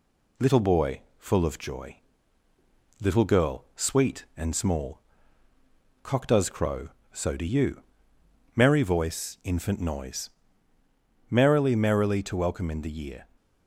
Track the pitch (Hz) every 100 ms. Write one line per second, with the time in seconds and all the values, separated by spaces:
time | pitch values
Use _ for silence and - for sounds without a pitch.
0 | _ _ _ _ 131 131 95 85 71 69
1 | _ _ - 101 82 - - 65 65 -
2 | _ _ _ _ _ _ _ _ _ _
3 | 98 95 101 101 78 64 _ - - 135
4 | 127 - - - 80 78 98 82 65 -
5 | _ _ _ _ _ _ _ _ _ _
6 | - 135 - 110 90 - 73 65 - _
7 | _ - 90 69 85 135 107 - _ _
8 | _ _ _ _ _ - 127 147 98 85
9 | 80 - - - 95 87 - 98 85 71
10 | 65 - - _ _ _ _ _ _ _
11 | _ _ _ 113 139 151 139 113 107 104
12 | 104 101 98 92 87 - 85 78 78 78
13 | 71 64 - _ _ _